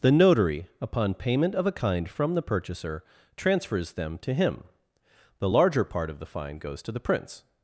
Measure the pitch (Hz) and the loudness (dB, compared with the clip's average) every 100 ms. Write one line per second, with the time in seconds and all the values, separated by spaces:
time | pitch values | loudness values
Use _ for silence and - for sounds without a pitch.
0 | 131 151 185 139 87 76 92 _ - 117 | 6 8 8 6 4 0 -8 _ -6 -2
1 | 101 92 123 127 170 196 185 - 107 90 | -2 -2 -2 0 0 0 -4 -2 -2 0
2 | 85 - 151 175 - 101 - 87 82 78 | -4 -4 -2 -2 -2 -4 -4 -10 -8 -10
3 | _ _ _ - 185 190 - 98 85 - | _ _ _ -4 0 0 0 -4 -4 -6
4 | 78 82 - 131 175 71 - _ _ _ | -6 -6 -4 0 0 -2 -14 _ _ _
5 | _ _ _ _ 98 113 180 143 98 87 | _ _ _ _ 2 4 4 2 0 -2
6 | 80 76 80 85 73 78 76 71 - 110 | -4 -8 -10 -8 -8 -8 -10 -8 -8 -6
7 | - 190 - - _ _ | -2 -2 -4 -20 _ _